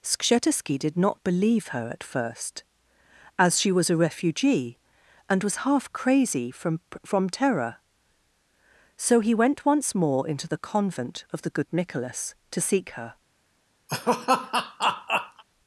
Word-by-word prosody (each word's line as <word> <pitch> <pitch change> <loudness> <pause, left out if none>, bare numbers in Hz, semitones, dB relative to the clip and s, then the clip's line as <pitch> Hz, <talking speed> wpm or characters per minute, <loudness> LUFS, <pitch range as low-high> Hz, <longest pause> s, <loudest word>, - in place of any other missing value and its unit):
Skshetuski 240 - +2
did 155 +2 -3
not 200 +3 +1
believe 205 +4 +2
her 120 -3 -5
at - - -10
first, 115 -3 -6 0.7
as 180 -3 +6
she 200 - +4
was 180 -1 +3
a 170 - +4
refugee 165 - +1 0.5
and 195 0 +2
was 205 +5 -2
half 280 -2 +2
crazy 230 - +1
from 165 +1 -4 0.3
from 190 -2 0
terror. 270 +9 0 1.2
So 240 -1 +5
he 230 +1 +2
went 245 +7 +2
once 285 -4 +3
more 145 -7 +1
into 155 +1 -5
the 155 - -4
convent 185 - -4
of 165 -3 -7
the 170 - -5
good 150 -2 -4
Nicholas 160 -8 -4 0.2
to 185 - -3
seek 190 +2 +1
her. 115 -1 -12
180 Hz, 130 wpm, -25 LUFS, 150-230 Hz, 1.2 s, as